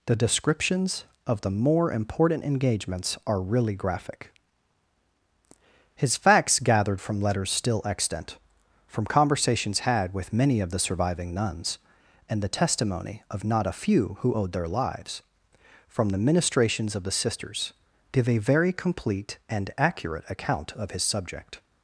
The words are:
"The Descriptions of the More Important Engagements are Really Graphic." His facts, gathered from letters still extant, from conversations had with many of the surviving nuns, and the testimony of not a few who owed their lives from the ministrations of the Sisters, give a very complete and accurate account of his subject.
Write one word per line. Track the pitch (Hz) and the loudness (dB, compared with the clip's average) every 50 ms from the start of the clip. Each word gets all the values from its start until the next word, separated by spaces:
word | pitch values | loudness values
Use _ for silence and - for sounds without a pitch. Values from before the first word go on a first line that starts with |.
| _ | _
"The | - 120 | 0 2
Descriptions | 107 120 - - - - 151 156 - - - 185 185 185 185 - - - _ _ _ _ | 2 2 2 2 2 2 0 0 0 0 -2 0 0 0 -2 -2 -6 -10 _ _ _ _
of | - 120 104 | -4 -4 -2
the | - 98 | -2 -2
More | 95 104 120 143 160 165 170 165 | 0 2 2 4 4 4 2 2
Important | - 113 107 - - - 160 170 165 143 - | 0 -2 -4 -4 2 2 4 4 4 0 0
Engagements | 147 143 131 135 131 113 101 - - 95 92 92 - - - _ | -2 0 2 2 2 2 0 -2 -4 -6 -4 -4 -6 -6 -4 _
are | - 107 92 | -2 0 0
Really | 92 92 110 123 120 110 101 | 0 2 2 2 2 0 -2
Graphic." | 92 - 95 87 - - - - _ - - _ _ _ _ _ _ _ _ _ _ _ _ _ _ _ _ _ _ _ _ _ _ _ _ - _ _ _ _ _ _ _ _ | -2 -2 -2 -2 -4 -8 -12 -14 _ -18 -20 _ _ _ _ _ _ _ _ _ _ _ _ _ _ _ _ _ _ _ _ _ _ _ _ -20 _ _ _ _ _ _ _ _
His | - 143 123 - | -2 0 0 0
facts, | - - 190 208 190 - - - | 4 6 6 6 6 6 2 0
gathered | - 123 123 117 107 101 104 98 92 | 2 4 4 4 4 4 2 -2 -4
from | - - 110 101 | -4 -4 -2 0
letters | 101 104 98 98 95 - | 0 0 0 0 -2 -2
still | - - - 127 113 101 - | -4 -2 0 0 0 0 -2
extant, | 104 104 - - - - 80 80 - - - _ _ _ _ _ _ _ _ _ | -4 -4 -2 -2 -4 -4 -6 -8 -12 -18 -20 _ _ _ _ _ _ _ _ _
from | _ - - 107 | _ -4 -4 -4
conversations | - - 147 151 143 147 - - - 120 - - 107 98 - | 4 4 4 6 6 2 2 2 0 0 0 -2 -2 -4 -2
had | - 127 123 110 92 90 | 0 2 2 2 0 -2
with | 98 98 87 - - | -4 -6 -6 -2 0
many | 110 135 143 127 107 | 2 2 2 2 2
of | 95 87 | 0 -2
the | 92 90 | -2 -2
surviving | - - 92 85 90 90 87 82 87 87 85 | -2 -2 0 0 0 -2 -2 -4 -6 -6 -4
nuns, | 95 110 98 78 82 - - - - _ _ _ _ _ _ _ _ _ | -4 -4 -4 -6 -6 -8 -8 -8 -8 _ _ _ _ _ _ _ _ _
and | - 113 104 | -4 -4 -2
the | 101 98 | -2 -4
testimony | - - 175 160 - - 123 101 92 87 95 104 107 110 _ _ | 0 0 0 0 2 0 -2 -2 -2 -4 -8 -10 -12 -12 _ _
of | - 98 - | -10 -4 -2
not | 107 117 110 104 | 0 0 2 2
a | 92 | 0
few | - - - - 214 165 101 92 101 - | -4 -2 0 2 4 4 2 0 -4 -2
who | - 123 | -2 0
owed | 117 110 101 90 90 | 0 0 -2 -2 -2
their | 92 85 82 | -4 -4 -2
lives | 90 123 131 92 78 - - - - - _ _ _ _ _ _ _ _ _ - - - _ _ | -2 -2 -2 -2 -4 -8 -12 -12 -14 -14 _ _ _ _ _ _ _ _ _ -20 -20 -20 _ _
from | - - 113 101 | -2 0 0 2
the | 95 | 2
ministrations | 95 107 139 165 180 - - - 135 120 107 - - 113 104 104 | 2 2 4 4 4 2 2 4 4 4 4 2 -2 -2 -4 -4
of | 104 87 | -4 -4
the | 95 | -4
Sisters, | - - - 120 - - - - - - - - - _ _ _ _ _ _ _ - | -4 -2 -2 -2 -4 -4 -10 -10 -8 -8 -8 -8 -10 _ _ _ _ _ _ _ 0
give | 135 117 123 | 2 2 4
a | 120 | 2
very | 113 104 - 139 156 170 185 | 2 4 4 4 4 4 2
complete | 180 - - 180 175 - - 117 101 95 104 - - - _ - | 0 0 -2 -2 -2 0 -2 -2 -2 -2 -4 -10 -14 -16 _ -6
and | 113 104 98 98 - | -4 -4 -4 -4 0
accurate | - 139 170 - - - 82 78 78 - - | 0 0 0 0 -2 -8 -6 -8 -8 -8 -10
account | 95 - - - 131 76 78 - - | -10 -6 -2 -2 -2 -2 -4 -10 -8
of | - 107 95 | -8 -8 -6
his | - 90 - | -4 -4 -2
subject. | - - 104 90 - - - - _ - - _ _ _ _ | -2 -2 -4 -4 -6 -12 -14 -14 _ -20 -20 _ _ _ _